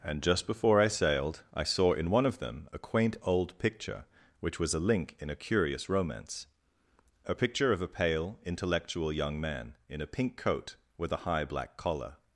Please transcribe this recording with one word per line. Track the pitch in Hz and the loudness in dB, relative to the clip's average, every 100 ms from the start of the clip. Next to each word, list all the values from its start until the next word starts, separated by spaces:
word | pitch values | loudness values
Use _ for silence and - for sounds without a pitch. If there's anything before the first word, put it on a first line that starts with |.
And | 76 76 | -4 0
just | 82 87 - | 2 2 0
before | 113 117 104 | 2 6 6
I | 107 | 6
sailed | - 82 71 71 - - | 4 2 2 0 -6 -10
I | - | -4
saw | - - 90 | -2 4 4
in | - 85 | 4 2
one | 110 | 2
of | 135 - | 2 -2
them | 58 60 80 | -8 -8 -12
a | - | -14
quaint | - 113 113 - | -2 2 2 0
old | - 90 90 - | 2 2 0 -2
picture | 110 - - 101 - _ _ _ | -4 -2 -10 -10 -12 _ _ _
which | 87 - | -6 -2
was | 80 | 0
a | 80 | 2
link | 92 110 78 - | 2 2 0 -8
in | 73 | -8
a | |
curious | 73 - 110 76 65 - | -8 0 2 2 -2 0
romance | 95 85 55 - - - _ _ _ _ _ _ _ | 0 0 -6 -10 -12 -14 _ _ _ _ _ _ _
a | - | -6
picture | - 120 - 135 | -2 0 2 2
of | 92 | 2
a | 90 | -2
pale, | - 87 80 87 117 | 0 2 2 -2 -6
intellectual | 87 87 92 85 - 87 78 | -8 -4 0 -2 -2 -4 -2
young | 76 73 76 | 0 -2 -2
man | 78 67 58 - _ | -4 -6 -10 -18 _
in | 73 | -8
a | 76 | -6
pink | - 127 - | -4 -4 -2
coat | 107 76 - - _ - | -2 -2 -4 -18 _ -8
with | 82 | -4
a | 78 | -2
high | 90 80 | 0 -2
black | 71 69 64 - | 0 -4 -6 -6
collar. | 90 78 57 69 _ | -4 -4 -6 -14 _